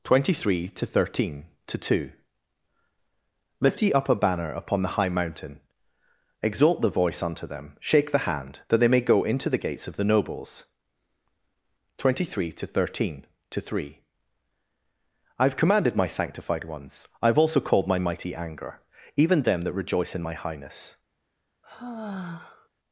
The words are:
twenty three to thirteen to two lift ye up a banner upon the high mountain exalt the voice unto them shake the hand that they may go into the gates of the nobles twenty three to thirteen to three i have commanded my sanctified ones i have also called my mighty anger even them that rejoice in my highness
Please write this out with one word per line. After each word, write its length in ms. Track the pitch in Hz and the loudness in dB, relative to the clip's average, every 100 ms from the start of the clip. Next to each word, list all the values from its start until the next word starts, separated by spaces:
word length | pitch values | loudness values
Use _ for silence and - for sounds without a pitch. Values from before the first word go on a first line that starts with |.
twenty 340 | - 131 143 170 | 4 4 4 0
three 300 | 107 90 87 | 0 0 -2
to 160 | - 120 | -6 0
thirteen 600 | 104 90 - 101 73 78 _ - | 2 2 0 -2 -4 -16 _ -10
to 100 | - | -6
two 360 | - 98 69 - _ _ _ _ _ _ _ _ _ _ _ _ _ _ | 0 0 0 -12 _ _ _ _ _ _ _ _ _ _ _ _ _ _
lift 220 | 135 - | 0 2
ye 100 | 208 | 2
up 160 | 135 131 | 2 2
a 80 | 110 | 2
banner 340 | 98 87 82 | 2 0 -4
upon 320 | 65 - 98 | -8 -4 -2
the 140 | 92 - | 0 0
high 140 | 95 | 0
mountain 500 | 90 85 80 73 71 _ _ _ _ _ _ _ _ | 0 -4 -6 -14 -16 _ _ _ _ _ _ _ _
exalt 380 | 110 92 151 170 | -4 4 4 4
the 100 | 110 | 0
voice 320 | 92 87 - | 2 2 0
unto 240 | 87 80 73 | -4 -6 -10
them 300 | 73 76 - | -12 -14 -10
shake 300 | - 151 147 | 2 2 4
the 120 | - | -2
hand 380 | - 73 67 - _ | 0 -4 -6 -16 _
that 100 | 113 | 4
they 80 | 120 | 6
may 140 | 127 | 4
go 220 | 120 104 | 6 4
into 260 | 98 131 - | 4 0 0
the 80 | 120 | -2
gates 300 | 82 73 - | -2 -4 -6
of 100 | 85 | -2
the 80 | 101 | 4
nobles 600 | 107 80 69 67 - - _ _ _ _ _ _ _ _ _ _ _ _ - | 4 2 -8 -8 -10 -12 _ _ _ _ _ _ _ _ _ _ _ _ 0
twenty 300 | 131 127 90 | 0 2 -2
three 260 | - 85 | -2 -4
to 120 | - 92 | -4 -4
thirteen 600 | 98 90 - 107 71 - _ _ | 0 0 0 -4 -4 -16 _ _
to 100 | - | -8
three 400 | - 101 73 - _ _ _ _ _ _ _ _ _ _ _ _ _ - | -4 -6 -6 -12 _ _ _ _ _ _ _ _ _ _ _ _ _ 0
i 60 | |
have 140 | 135 - | 0 2
commanded 400 | 170 208 143 107 | 2 4 2 2
my 100 | 90 | 0
sanctified 560 | - 80 - - 82 | 0 -2 -6 -4 -4
ones 460 | 82 76 71 - - _ | -4 -12 -8 -10 -10 _
i 60 | 117 | 2
have 100 | 123 | 4
also 220 | 156 147 | 2 2
called 260 | - 104 90 | 2 2 2
my 140 | 92 | 0
mighty 340 | 90 85 90 | 0 -2 -6
anger 460 | 82 82 80 67 - _ _ - - | -6 -8 -8 -12 -14 _ _ -6 0
even 240 | 160 175 | 4 4
them 200 | 120 87 | 4 2
that 120 | 87 | 0
rejoice 420 | 90 90 92 87 87 | -4 -2 0 0 -2
in 80 | |
my 140 | 82 | -6
highness 600 | 80 82 78 69 - - - _ _ _ _ _ _ _ - 247 233 214 196 175 170 - - _ _ _ | -6 -8 -8 -10 -8 -8 -10 _ _ _ _ _ _ _ -16 -14 -10 -10 -10 -10 -12 -16 -20 _ _ _